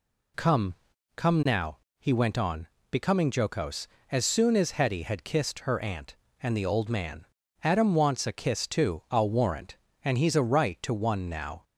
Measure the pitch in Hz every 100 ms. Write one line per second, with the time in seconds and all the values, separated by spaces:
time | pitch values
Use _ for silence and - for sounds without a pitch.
0 | _ _ _ - 170 139 98 - _ _
1 | _ - 170 170 139 104 80 - _ _
2 | - 120 117 120 95 80 82 _ _ 135
3 | - 190 151 127 107 - 76 - - _
4 | _ 135 - - 233 220 170 - 127 92
5 | 80 107 - 160 135 - - 120 107 82
6 | - - _ _ 123 110 92 107 107 113
7 | 82 78 - _ _ _ 156 196 220 165
8 | 147 131 - - 143 110 - - 123 80
9 | _ 120 107 113 113 78 - - _ _
10 | 143 127 165 147 120 143 123 85 - 107
11 | 110 101 90 80 73 76 _